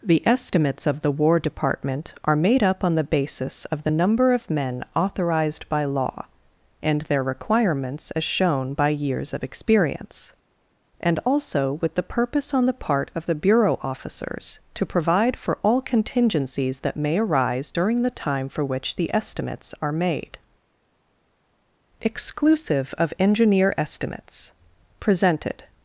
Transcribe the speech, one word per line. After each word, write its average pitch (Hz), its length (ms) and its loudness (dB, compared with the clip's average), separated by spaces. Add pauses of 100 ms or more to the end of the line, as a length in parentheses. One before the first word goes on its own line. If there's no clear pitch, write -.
The 165 220 2
estimates 165 600 2
of 147 140 -2
the 147 100 2
War 156 280 2
Department 139 840 -4
are 151 120 2
made 208 280 4
up 190 200 2
on 170 120 2
the 156 80 2
basis 139 640 -4
of 151 180 -6
the - 80 0
number 220 420 2
of 247 180 -2
men 131 320 -2 (140)
authorized 165 720 -2
by 151 160 0
law, 139 420 -4 (560)
and 151 200 0
their 139 200 0
requirements 139 880 -2
as 160 120 -2
shown 139 480 0
by 143 160 2
years 139 460 -2
of 131 100 -4
experience, - 880 0 (680)
and 170 260 0
also 156 540 0
with - 160 -2
the 180 80 -2
purpose - 500 -2
on 247 120 2
the 254 60 2
part - 440 -2
of 160 100 -6
the 165 80 0
bureau 185 480 2
officers - 800 -6 (140)
to - 120 -2
provide 185 500 2
for - 260 -4
all 240 180 2
contingencies 170 1000 0
that - 160 -4
may 147 220 0
arise 139 540 0
during 226 320 0
the 247 80 0
time 135 400 -4
for 147 160 -2
which 131 300 -4
the 175 180 -2
estimates - 640 -4
are 147 120 -2
made. 160 440 -2 (1700)
Exclusive 226 960 0
of 165 200 0
engineer 202 600 4
estimates - 760 -6 (480)
(presented 180 680 0 (180)